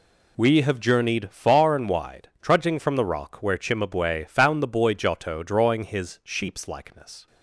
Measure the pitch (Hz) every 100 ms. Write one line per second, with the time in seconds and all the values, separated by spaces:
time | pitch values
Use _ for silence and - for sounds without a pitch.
0 | _ _ _ - 120 156 139 127 107 123
1 | 117 117 104 - 117 139 156 143 110 87
2 | 65 65 _ _ - 170 170 156 147 135
3 | 98 78 73 - 101 92 - 113 101 92
4 | 85 80 78 - 139 156 135 113 113 104
5 | 98 82 - 80 82 104 117 113 101 104
6 | 90 - - - - - - 71 - -
7 | - - _ _